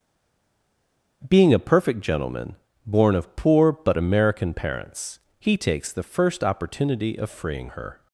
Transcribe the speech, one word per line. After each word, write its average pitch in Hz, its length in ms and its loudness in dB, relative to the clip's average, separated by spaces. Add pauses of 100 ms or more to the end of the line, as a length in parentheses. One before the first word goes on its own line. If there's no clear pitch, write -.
(1300)
Being 185 240 6
a 101 80 4
perfect 147 400 0
gentleman, 64 560 -4 (300)
born 107 280 4
of 87 220 -4
poor 156 380 4
but 85 240 -2
American 95 560 0
parents, - 680 -10 (180)
he - 200 -2
takes 78 340 -4
the 92 100 -8
first 180 400 -2
opportunity 107 760 -4
of 104 120 -6
freeing 67 400 -10
her." 57 300 -14 (140)